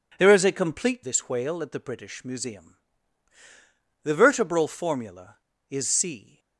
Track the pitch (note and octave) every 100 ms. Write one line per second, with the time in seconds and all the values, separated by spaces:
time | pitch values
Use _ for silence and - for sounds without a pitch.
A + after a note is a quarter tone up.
0 | _ _ F#3+ G3+ F#3+ - E3+ - A#3+ B3
1 | C3 - - B2+ C3 F3 C#3+ B2+ - A2+
2 | G2+ - B2+ B2+ B2+ G2 E2+ _ _ _
3 | _ _ _ _ - - _ _ _ _
4 | D3 D3+ B3+ B3+ F3+ E3+ D3+ - F3 C3+
5 | A2 F2+ F#2 _ _ _ _ C#3 B2 -
6 | F3+ A#2+ - _ _